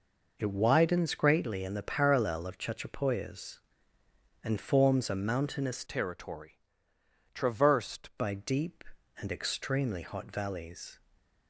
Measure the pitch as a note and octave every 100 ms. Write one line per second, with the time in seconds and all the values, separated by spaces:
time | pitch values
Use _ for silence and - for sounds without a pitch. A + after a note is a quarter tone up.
0 | _ _ _ _ G#2+ G2 A2 D3 E3 F3
1 | E3 - D3 D#3+ B2+ G2 F#2+ G#2 - -
2 | C#3+ C#3 G2 D#2+ F2+ - - A2 A#2 -
3 | C#3 A2+ F2 F2+ - - _ _ _ _
4 | _ _ _ _ A2+ G#2+ - C3+ C3+ C3
5 | - G2 G#2 B2 C#3+ - C3+ A#2+ - C3+
6 | F#2+ F2 - D2+ D#2 _ _ _ _ _
7 | _ _ _ - B2+ G#2+ C#3+ C3+ - -
8 | - _ G#2+ G2+ - C3+ E3+ _ - -
9 | _ - G2 F2 - - - C3+ C3 F2+
10 | D#2+ - - - G2+ F#2 E2 E2+ - -
11 | _ _ _ _